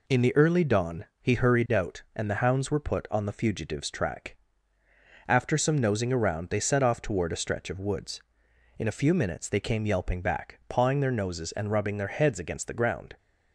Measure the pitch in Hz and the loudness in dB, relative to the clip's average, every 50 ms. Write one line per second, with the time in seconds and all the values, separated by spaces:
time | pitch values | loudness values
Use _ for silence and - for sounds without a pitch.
0 | _ _ 135 123 120 123 - 139 151 165 175 180 175 135 110 98 87 82 82 85 | _ _ 2 4 4 4 6 4 4 6 4 2 2 4 2 2 2 0 -6 -10
1 | - _ _ _ _ 131 123 - 127 123 123 120 117 - 117 98 87 - - - | -12 _ _ _ _ 0 2 4 4 4 4 4 2 2 2 0 0 -2 -8 -14
2 | - _ _ - 110 104 101 - 123 123 131 135 135 - 151 151 - - 104 87 | -20 _ _ -6 -4 -2 -2 0 2 2 2 2 0 -2 -2 -2 0 0 -2 -2
3 | - - - 107 104 101 - - 117 110 95 80 76 - 78 71 - - - - | -2 -2 -4 -2 -2 -4 -4 0 -2 0 0 -2 -6 -6 -6 -6 -6 -10 -4 -4
4 | 87 76 60 - _ - - _ _ _ _ _ _ _ _ _ _ _ _ _ | -4 -4 -4 -8 _ -18 -18 _ _ _ _ _ _ _ _ _ _ _ _ _
5 | _ _ - - - - 123 127 - - 156 151 - - 156 143 120 104 104 107 | _ _ -20 -18 0 2 2 2 4 2 -2 0 2 0 2 2 4 2 2 2
6 | 120 120 131 127 110 98 80 80 90 - 101 104 - - 143 139 135 120 117 - | 0 0 2 2 2 2 0 -2 -4 -2 -2 -2 0 2 2 4 4 2 2 0
7 | - - 107 92 87 82 87 - - - - - - - - 95 95 101 98 - | -2 -2 0 0 0 0 -2 -4 -2 -4 -4 -4 -4 -10 -8 -6 -4 -4 -4 -4
8 | - - - - _ _ _ _ _ _ _ _ _ _ _ - 110 110 - - | -6 -10 -14 -14 _ _ _ _ _ _ _ _ _ _ _ -4 -4 -4 -2 0
9 | 135 143 175 180 120 90 78 - - - - 104 - - 117 110 107 104 98 92 | 2 2 2 2 0 -2 -2 -6 -6 -2 -2 -2 0 -2 -2 -2 0 0 0 0
10 | - - 92 90 92 104 76 - - - - _ _ _ - - 123 131 135 143 | 0 -2 -4 -2 0 -2 -2 -2 -6 -12 -20 _ _ _ 0 2 2 2 2 2
11 | 139 131 127 110 98 92 87 82 82 82 - - 107 104 107 104 101 104 101 104 | 0 0 0 0 -2 -2 -4 -6 -8 -6 -6 -6 -4 0 0 0 0 -2 -4 -4
12 | 101 98 - - 151 151 98 98 82 - 82 - - - - 113 117 120 90 58 | -6 -6 0 2 2 2 2 0 -8 -8 -8 -8 -8 -8 -4 -2 -2 -2 -2 -4
13 | - - - _ _ _ _ _ _ _ | -10 -16 -20 _ _ _ _ _ _ _